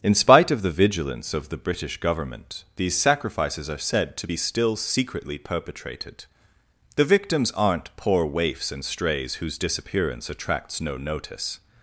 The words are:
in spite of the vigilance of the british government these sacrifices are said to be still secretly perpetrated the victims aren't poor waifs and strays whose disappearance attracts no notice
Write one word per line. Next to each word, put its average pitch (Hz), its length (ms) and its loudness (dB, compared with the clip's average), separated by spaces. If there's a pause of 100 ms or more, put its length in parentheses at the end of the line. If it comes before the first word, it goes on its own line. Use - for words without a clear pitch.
in 104 120 4
spite 156 340 8
of 120 140 0
the 92 80 2
vigilance 80 640 2
of 76 160 -4
the 80 80 -6
british - 400 -6
government 73 640 -4 (120)
these 92 220 0
sacrifices 82 720 0
are 76 80 -4
said 80 400 -2
to - 100 -8
be 85 120 -4
still 113 400 0
secretly - 600 -4
perpetrated - 880 -8 (720)
the 147 80 4
victims 160 480 2
aren't 92 460 0
poor 92 280 2
waifs 76 460 -2
and 69 140 -8
strays 71 500 -2
whose - 220 -6
disappearance 82 720 -2
attracts - 500 -4
no 73 160 -4
notice 71 640 -6 (240)